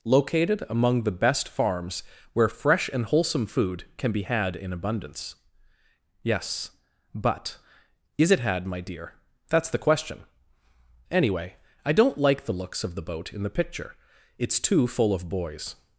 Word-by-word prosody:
Located 160 - +3
among 120 +1 +3
the 105 - +1
best 90 - +2
farms 90 -1 -2 0.3
where - - +5
fresh - - +3
and 125 -3 -2
wholesome 150 -2 +2
food 90 -3 -2
can 125 - -1
be 105 -1 -2
had 95 -4 -1
in 95 -1 -8
abundance' 100 +3 -6 0.9
yes - - -2 0.4
but - - -2 0.6
is 160 +5 +6
it 195 - +7
had, 90 -5 -1
my 90 -1 -5
dear? 85 -2 -11 0.3
That's 165 0 +2
the - - 0
question. 155 0 +1 0.9
Anyway, - - +1 0.3
I 150 - +3
don't 230 - +5
like 140 -1 +3
the - - -2
looks 90 -1 -5
of 85 - -5
the - - -6
boat 80 +2 -8
in 100 - -7
the 100 - -2
picture. 175 +4 -4 0.4
It's - - +2
too 125 - +4
full 115 -4 +2
of 90 -2 -6
boys." 85 -5 -6
110 Hz, 160 wpm, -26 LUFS, 90-145 Hz, 0.9 s, it